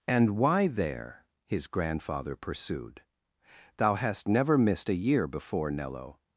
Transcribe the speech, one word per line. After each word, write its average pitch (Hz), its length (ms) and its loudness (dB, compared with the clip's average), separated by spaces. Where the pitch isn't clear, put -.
"And 117 300 4
why 170 300 4
there?" 71 580 -4
his 87 200 -4
grandfather 78 680 -4
pursued. - 640 -10
"Thou 107 180 2
hast 104 340 -4
never 135 300 4
missed 107 320 2
a 104 60 2
year 104 320 2
before, 76 440 -4
Nello." 67 480 -8